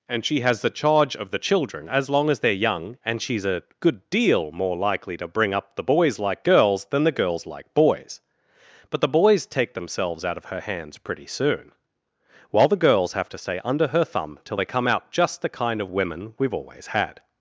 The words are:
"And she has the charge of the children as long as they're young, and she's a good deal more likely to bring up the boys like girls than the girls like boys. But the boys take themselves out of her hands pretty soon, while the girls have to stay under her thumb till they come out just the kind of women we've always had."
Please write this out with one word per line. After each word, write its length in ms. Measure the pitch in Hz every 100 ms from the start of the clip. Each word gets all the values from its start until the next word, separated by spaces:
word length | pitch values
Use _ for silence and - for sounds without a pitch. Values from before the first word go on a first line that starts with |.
| -
"And 160 | 120
she 140 | - 151
has 220 | 123 117
the 80 | 120
charge 460 | - 147 156 143
of 160 | - 101
the 80 | -
children 480 | - 196 135 76 80
as 220 | 131 135
long 200 | 143 151
as 100 | 131
they're 140 | 120
young, 440 | 98 110 95 87 -
and 160 | 113 117
she's 240 | - 113
a 180 | 95 90 _ _
good 300 | 170 107 _
deal 420 | 214 226 107 78
more 260 | 85 92 87
likely 400 | 101 95 - 87
to 100 | 87
bring 260 | 110 107
up 220 | 98 _
the 80 | -
boys 360 | 85 156 165 107
like 240 | 101 92
girls 420 | 175 175 104 98
than 180 | - 143
the 80 | 156
girls 340 | 123 95 85
like 280 | 85 71 -
boys. 480 | - 151 - - - _ _ _ _ - - _
But 120 | 143
the 60 | 147
boys 380 | 151 208 202
take 280 | - 139 120
themselves 520 | - 87 - 90 82
out 120 | 90 85
of 80 |
her 140 | - 92
hands 380 | 107 92 76 -
pretty 300 | - 87 71
soon, 440 | - 143 - - _ _ _ _ _ _ _ _
while 180 | 104 143
the 80 |
girls 380 | 190 156 107 90
have 160 | 98 90
to 80 | -
stay 240 | - 90
under 240 | 117 147 151
her 160 | 165
thumb 360 | 160 95 78 73
till 140 | -
they 100 | 101
come 220 | 95 127 123
out 240 | 110 _
just 300 | - 175 -
the 80 | 170
kind 320 | - 120 107
of 100 | 95
women 460 | 92 90 80 107 113
we've 160 | 135
always 340 | 90 65 65 -
had." 320 | 110 82 - _ _